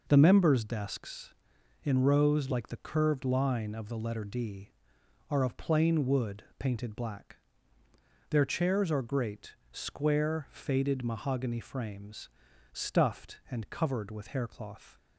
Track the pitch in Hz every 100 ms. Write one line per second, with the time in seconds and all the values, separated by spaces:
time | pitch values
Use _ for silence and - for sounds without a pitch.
0 | _ 139 160 196 175 131 107 110 101 -
1 | - - - _ _ _ _ _ 147 131
2 | 131 143 147 151 131 123 - - - 156
3 | 156 139 131 127 135 120 107 110 104 113
4 | 113 113 101 120 113 98 95 _ _ _
5 | _ _ _ 143 127 - - 156 165 165
6 | 131 139 110 101 - _ 135 120 120 110
7 | 117 101 - - _ _ _ _ _ _
8 | _ _ _ 151 139 - 175 196 180 147
9 | 117 139 117 104 - - _ - - -
10 | 151 147 151 160 143 - - 135 135 135
11 | 120 113 139 127 123 117 - 135 110 98
12 | 101 104 - _ _ _ _ - - 175
13 | 131 - - - - 120 110 - 151 123
14 | 101 107 - 135 120 - 104 104 - -
15 | _